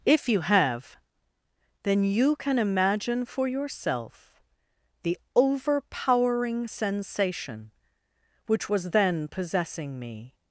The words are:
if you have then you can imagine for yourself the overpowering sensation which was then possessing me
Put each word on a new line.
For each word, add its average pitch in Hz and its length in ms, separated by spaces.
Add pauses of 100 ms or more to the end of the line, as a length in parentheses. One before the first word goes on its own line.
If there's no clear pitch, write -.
if 302 220
you 208 140
have 147 560 (840)
then 196 200
you 226 320
can 269 220
imagine 208 680
for 262 220
yourself 254 920 (640)
the 175 140 (180)
overpowering 247 1300
sensation 190 1040 (760)
which 220 240
was 185 220
then 175 360
possessing 165 720
me 117 380 (140)